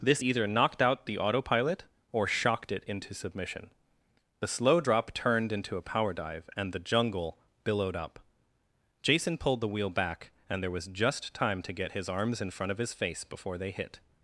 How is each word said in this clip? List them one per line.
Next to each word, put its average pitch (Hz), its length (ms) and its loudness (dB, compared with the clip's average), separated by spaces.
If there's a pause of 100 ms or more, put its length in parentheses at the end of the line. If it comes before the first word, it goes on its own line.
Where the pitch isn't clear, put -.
This 135 200 4
either 123 260 2
knocked 120 340 4
out 131 240 4
the 104 120 -4
autopilot 123 640 2 (280)
or 107 140 2
shocked - 460 0
it 95 140 -4
into 101 280 -8
submission. - 560 -8 (680)
The 104 80 -2
slow 139 320 4
drop 117 320 2
turned 113 400 0
into 101 240 -4
a 87 60 -4
power 107 320 0
dive 80 420 -8
and 98 160 -2
the 90 80 -4
jungle 98 580 0 (280)
billowed 98 320 0
up. 80 220 -8 (840)
Jason 165 360 2
pulled 131 220 0
the 113 80 -2
wheel 101 220 0
back 87 420 -4 (160)
and 95 160 -2
there 90 80 -2
was 90 160 -6
just 104 460 -2
time 101 300 -2
to 98 100 -8
get 90 180 -4
his 92 160 -4
arms 107 320 -2
in 98 100 -4
front 95 220 -4
of 98 60 -4
his 120 160 -4
face 87 300 -4
before - 340 -8
they 95 140 -4
hit. - 280 -8 (240)